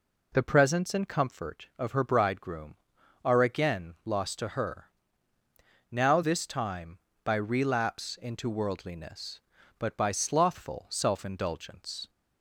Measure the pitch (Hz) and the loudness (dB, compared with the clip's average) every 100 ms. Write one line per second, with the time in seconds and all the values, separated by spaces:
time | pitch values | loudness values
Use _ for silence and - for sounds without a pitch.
0 | _ _ _ 135 - 143 139 170 180 196 | _ _ _ -2 4 6 6 4 0 -2
1 | 196 - 127 - 78 - - - 123 135 | -2 -2 -2 -4 -12 -12 -20 -8 -2 -2
2 | 127 120 101 98 - 80 76 - _ _ | 2 4 4 0 -8 -10 -12 -18 _ _
3 | _ _ 135 123 123 135 151 104 82 85 | _ _ 4 4 4 2 0 0 -6 -12
4 | - 101 95 - 110 - 101 - - _ | -2 -2 -2 -4 -6 -2 -4 -6 -18 _
5 | _ _ _ _ _ _ _ _ _ 117 | _ _ _ _ _ _ _ _ _ 2
6 | 131 160 165 170 - 139 110 90 82 87 | 4 4 4 -2 -2 -4 -4 -6 -10 -18
7 | _ _ - 107 104 123 135 123 113 - | _ _ 0 0 2 0 2 2 0 -4
8 | - - 120 117 123 107 104 92 92 85 | -12 -10 -10 -6 -4 -2 -2 -2 -8 -10
9 | 78 - - - _ _ - _ 113 - | -12 -12 -14 -14 _ _ -20 _ -6 0
10 | 104 98 - 143 175 - - - - - | 0 0 0 4 2 0 -10 -10 -8 -2
11 | 123 98 98 95 92 80 - 87 - - | 0 0 -4 -4 -4 -4 -10 -16 -14 -12
12 | - _ _ _ | -14 _ _ _